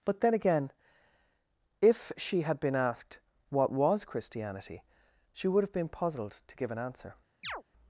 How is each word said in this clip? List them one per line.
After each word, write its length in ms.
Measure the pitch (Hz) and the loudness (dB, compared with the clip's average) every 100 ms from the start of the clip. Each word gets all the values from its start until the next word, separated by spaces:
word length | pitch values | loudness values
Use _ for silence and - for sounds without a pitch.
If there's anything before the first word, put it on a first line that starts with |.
But 180 | - 196 | -2 2
then 120 | 233 | 2
again, 380 | 226 190 156 135 _ _ _ _ _ _ _ _ _ _ _ | 4 4 2 0 _ _ _ _ _ _ _ _ _ _ _
if 300 | 214 226 - - | 6 6 -2 -6
she 240 | - 190 | 0 0
had 180 | 156 147 | 0 0
been 160 | 143 | 0
asked, 440 | 135 127 117 - - _ _ _ | 2 2 -2 -10 -18 _ _ _
what 220 | 139 131 | 0 2
was 340 | 135 147 208 | 4 2 2
Christianity, 800 | - 120 - 117 107 95 - 85 _ _ _ _ _ | -2 -6 -6 -6 -8 -8 -12 -14 _ _ _ _ _
she 160 | - 190 | -4 0
would 160 | 196 | 0
have 100 | 196 | 0
been 160 | 185 165 | -4 -6
puzzled 520 | - 175 143 104 - - | -4 -4 -4 -8 -12 -20
to 80 | - | -8
give 160 | 123 | -6
an 60 | 113 | -4
answer. 380 | 123 127 - - _ _ - 370 _ _ | -8 -10 -14 -18 _ _ -12 -12 _ _